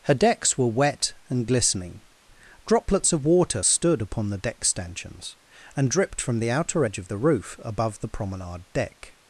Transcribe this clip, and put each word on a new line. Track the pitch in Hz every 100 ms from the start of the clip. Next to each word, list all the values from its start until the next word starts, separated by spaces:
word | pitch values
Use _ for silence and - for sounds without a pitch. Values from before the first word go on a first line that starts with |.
Her | -
decks | 135 214 - - -
were | 123
wet | 113 143 - - - -
and | 127 113
glistening. | 127 - 98 90 - - _ _ - - -
Droplets | - 233 - 190 -
of | 165
water | 139 180 165 104
stood | - - 170 143
upon | 104 - 104
the | 101
deck | 117 -
stanchions, | - - 87 90 - 90 - - _ - -
and | - 135
dripped | 170 - -
from | - 117
the | 117
outer | 131 170 170
edge | 120 95
of | 92
the | 101
roof | 147 127 - -
above | - 107 113 107
the | 117
promenade | - 101 95 90 87 -
deck. | 143 113 _ - _